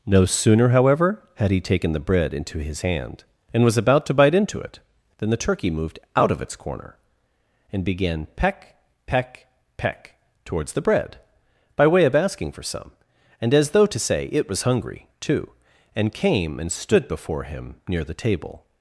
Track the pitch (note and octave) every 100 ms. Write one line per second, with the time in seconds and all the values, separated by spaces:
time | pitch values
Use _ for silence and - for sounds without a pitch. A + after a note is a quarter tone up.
0 | - G2 F#2 - A2+ A2 B2 B2+ C3 C#3
1 | F3 G#3+ _ - G2+ F#2+ - F#2 E2+ D#2
2 | C#2+ F#2 D2+ C#2+ D2 E2 D2 D2+ F2+ D#2+
3 | A#1 - _ _ _ A#2 A#2+ A2+ A2 C#3+
4 | - C#3 C#3+ F3+ G#3 - - - _ _
5 | _ _ G#2+ A2+ - F#3+ G2 D#2+ D#2+ -
6 | _ - A#2 C#2+ B1+ - - A#1+ - _
7 | _ _ _ _ _ _ _ G2 F#2 F#2
8 | F2+ D#2+ D#2 - F#3+ G3 - _ _ _
9 | - C3+ B2+ - _ _ _ - A2 -
10 | - _ _ _ - F2 D2+ - E3+ G#3+
11 | - - _ _ _ _ _ - D3+ F3+
12 | D3 C#3+ F#3+ - D2+ - - - - _
13 | _ _ _ _ A#2 D3 C#3+ G#3+ G#3 A3
14 | - D2+ C#2 D3 - F#2+ B2 B2+ C2+ G1+
15 | _ _ - C#3+ - _ _ _ _ A2+
16 | G#2+ - G3 C3 D#2+ C2+ E2 - - G#3
17 | - D#2+ - D2+ C2 C#2+ B1 - - F2
18 | D2+ D#2+ A#2 F2 D#2+ - _ _